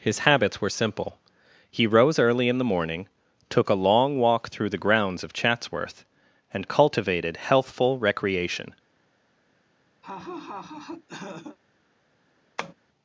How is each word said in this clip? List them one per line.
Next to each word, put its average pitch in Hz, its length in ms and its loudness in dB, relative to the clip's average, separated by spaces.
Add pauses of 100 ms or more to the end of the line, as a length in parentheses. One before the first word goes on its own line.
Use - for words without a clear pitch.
His 107 240 0
habits 123 340 2
were 101 120 -4
simple; - 480 -6 (500)
he - 160 0
rose 113 320 6
early 123 320 2
in 123 80 0
the 127 140 -2
morning, 85 360 -4 (420)
took - 200 2
a 107 80 2
long 117 400 4
walk 117 320 0
through 107 200 -4
the 92 140 -6
grounds 98 400 2
of 82 80 -14
Chatsworth, - 760 -4 (460)
and 95 160 -6
cultivated 92 720 0
healthful 131 640 0
recreation. 98 760 -2 (4000)